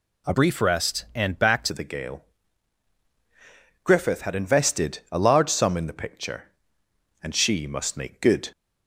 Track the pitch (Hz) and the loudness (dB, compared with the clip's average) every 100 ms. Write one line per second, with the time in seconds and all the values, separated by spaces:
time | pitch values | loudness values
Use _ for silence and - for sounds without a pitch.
0 | _ _ - 95 160 - 98 85 - - | _ _ -2 2 2 2 0 0 -2 -6
1 | - - 98 87 110 117 - 76 73 73 | -10 -4 -2 2 2 2 -2 -8 -10 -10
2 | 64 65 _ _ _ _ _ _ _ _ | -10 -12 _ _ _ _ _ _ _ _
3 | _ _ _ _ - - _ _ - 175 | _ _ _ _ -20 -20 _ _ 2 2
4 | - - 104 95 95 139 139 - 78 - | 2 -4 -4 -6 2 2 2 -2 -4 -4
5 | _ 85 107 143 151 - 104 87 80 - | _ 2 4 4 2 0 0 0 -4 -8
6 | - _ - 57 - _ _ _ _ _ | -14 _ -10 -10 -16 _ _ _ _ _
7 | _ _ 80 - - 95 71 69 - - | _ _ -8 -2 0 0 -4 -6 -6 -8
8 | 65 _ 123 78 - _ _ _ | -12 _ 4 4 -2 _ _ _